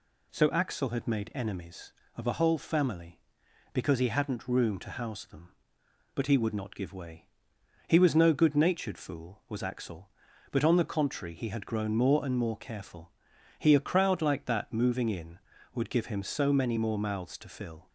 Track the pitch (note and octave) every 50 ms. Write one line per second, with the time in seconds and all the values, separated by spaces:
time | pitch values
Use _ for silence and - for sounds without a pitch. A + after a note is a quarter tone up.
0 | _ _ _ _ _ _ - - D3+ D3+ - E3+ F3+ - - - C#3 A#2 A#2+ A#2+
1 | - A#2+ A2 G#2+ G2+ - - C#3+ A#2 A2 G2 F2+ E2+ E2+ - - - - _ _
2 | _ _ _ - A2 A#2+ G#2+ - E3 E3 E3 D3 - - - D3+ C#3+ B2+ G2+ E2+
3 | E2+ E2+ - _ _ _ _ _ _ _ _ _ _ _ _ C3+ - - C#3 A2+
4 | B2+ A#2 A2 C#3 C#3+ - B2+ A#2 - - B2 B2+ A#2+ A2 G2+ F2+ - G2+ F#2+ -
5 | A#2+ A2+ G#2+ - - _ - D#2 F2 - _ _ _ _ _ _ _ _ _ _
6 | _ _ _ - C3 C3 B2+ B2+ A2+ G#2+ G2 G2+ F#2+ G2 - - G2 F2 G2 F#2
7 | F2 E2 D#2+ D#2+ _ _ _ _ _ _ _ _ _ _ _ _ _ - E3 F3
8 | F#3 E3 C3 D#3+ E3 E3 D#3+ - E3 D#3 C#3 C#3+ D#3 F3+ F3 - - A2 F#2 -
9 | - - F2+ D#2+ E2 F2 G2 - _ _ G#2+ G2 - F#2+ - - - - E2+ E2+
10 | G2+ _ _ _ _ _ - - _ - - C3+ C3+ D#3+ E3+ F3+ E3 - - D#3
11 | D3 C3+ - - - E2+ E2+ E2 B2 G#2+ G2 A2+ - - A2 A2 G#2+ G#2+ G#2+ A2+
12 | B2 C3 C#3+ D3 - C3+ B2+ B2 A#2+ A2+ A2 - - - A2+ G2+ - - - E2
13 | E2 - _ _ _ _ _ _ _ - _ _ - D3+ D3 C#3 - - - F#3+
14 | F#3+ G3 F#3 - D#3+ D3 C#3+ C3 - - A#2+ G#2 - _ - A2+ A#2+ B2+ A#2+ B2+
15 | A#2+ A2+ G2+ F2 D#2+ D#2+ E2+ - _ _ _ - - _ _ A#2+ A2+ - - B2
16 | - - G#2+ G2+ G2 - - - C#3+ C#3+ C#3+ C3+ C3 A#2+ A#2 A2+ A2+ A2 A2 G#2
17 | G#2 G#2 G2+ F#2+ F2+ - - - - G2 - - G#2+ E2+ D#2+ D#2 - _